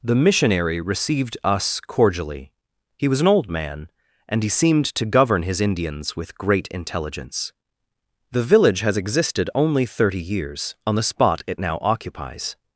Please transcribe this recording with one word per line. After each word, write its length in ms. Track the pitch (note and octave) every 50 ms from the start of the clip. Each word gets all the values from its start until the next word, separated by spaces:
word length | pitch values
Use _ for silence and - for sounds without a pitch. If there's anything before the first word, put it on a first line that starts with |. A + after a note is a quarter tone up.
| -
The 120 | A#2 A#2+
missionary 640 | B2 D3 G3 G3 - D3+ A#2 G2 F2+ E2+ E2 E2 E2+
received 560 | E2+ F#2 G2 - - - D#3 C#3 C3 A#2+ - - -
us 360 | G2 G2+ F#2+ - - - -
cordially; 720 | - - - - A#2 G#2 F2 F2 E2 D2+ D2 C#2 C2+ _ _ _ _ _ _ _ _ _ _
he 100 | _ C#3
was 140 | C#3 C3+ C3
an 60 | D#3
old 200 | F#3+ G#3 G3 B2+ -
man, 380 | E2+ D#2+ D#2 D2 D2 D2+ D2+ - _ _ _ _ _ _ _
and 140 | - G#2+ A2+
he 80 | G#2+ G#2
seemed 360 | - - E3 E3 D#3 D3+ C#3+ - -
to 100 | - A#2
govern 380 | G#2+ G2+ B2+ C3+ A#2+ G#2+ F2+ D#2+
his 180 | F#2 F#2 F2
Indians 540 | G#2 G#2 F#2+ F2 E2+ D#2 D2 D2+ D2 - -
with 200 | E2+ E2 - - -
great 280 | F#2+ G2 G2+ F#2+ - -
intelligence. 840 | - F#2 E2+ - - F2 D#2 D#2 - - C2 B1+ - - - - _ _ _ _ _ _ _ _ _ _ _ _ _ _ _ _
The 100 | - B2
village 400 | A#2 B2+ F#3+ A3+ G3 B2 F#2+ F#2
has 160 | G#2+ G#2+ F#2+
existed 540 | G#2 F2+ G#2 A2 D#3+ E3 - - - F2+ - -
only 320 | B2+ D3+ D#3+ D3+ C3+ B2+
thirty 360 | A2 - - A#2 G2 F#2+ F#2+
years 520 | E2 F2 G#2 F#2+ D2+ C#2+ D2 C#2+ - - - _ _
on 80 | G#2+ G#2
the 80 | G#2+
spot 400 | A2+ - - - B2+ G2+ E2 - -
it 140 | - F#2 -
now 200 | F#2+ E2 D#2+ -
occupies. 760 | - G2+ A2 - - - _ - C#2+ C2 A#1 - - - - _ _ _ _